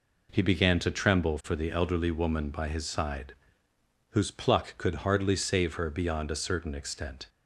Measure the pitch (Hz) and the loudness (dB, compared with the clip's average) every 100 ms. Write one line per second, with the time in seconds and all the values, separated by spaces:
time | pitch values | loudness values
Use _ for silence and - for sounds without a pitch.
0 | _ _ _ - 95 87 95 87 90 - | _ _ _ 2 2 4 6 4 0 0
1 | 107 95 82 76 - 80 82 85 90 87 | 4 4 2 -2 -2 -2 -2 0 0 2
2 | 85 80 82 78 71 73 78 80 78 - | 0 0 0 0 -2 -4 -4 -4 -4 -4
3 | 76 69 73 - _ _ _ _ _ _ | -4 -6 -10 -18 _ _ _ _ _ _
4 | _ 107 98 - - 101 - - 95 78 | _ -2 -2 -2 2 2 2 -4 -4 -2
5 | 98 98 98 95 - 95 87 - 82 80 | 0 0 2 0 0 0 0 -2 -4 -2
6 | 85 78 76 78 - 90 78 71 - - | -2 -2 -4 -6 -2 -4 -4 -8 -10 -8
7 | 76 65 - _ | -10 -10 -18 _